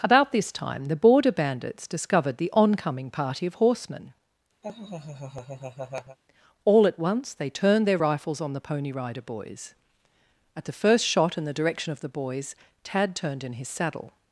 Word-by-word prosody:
About 265 +5 +6
this 210 -7 -1
time 135 - -7
the 160 +3 -2
Border 255 - +7
Bandits 140 - -5
discovered 165 -6 0
the 170 +5 -3
oncoming 170 - +2
party 135 +4 -4
of 180 - -5
horsemen. 235 +1 0 2.5
All 210 0 +8
at 175 - -2
once 225 +9 -3
they 145 -4 -6
turned 205 +7 +3
their 190 -2 +3
rifles 150 -1 -2
on 150 -3 -5
the 140 - -7
Pony 145 -2 -6
Rider 130 -1 -8
Boys. 115 -5 -12 0.8
At - - -13
the - - -7
first 230 +2 +4
shot 165 +3 +2
in 170 - -4
the 145 -1 -6
direction 160 +2 -2
of 150 - -8
the 150 - -9
boys 135 0 -7 0.3
Tad 195 -2 -1
turned 145 -7 -6
in 125 -2 -9
his 130 +1 -10
saddle. - - -6
160 Hz, 165 wpm, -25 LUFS, 135-205 Hz, 2.5 s, All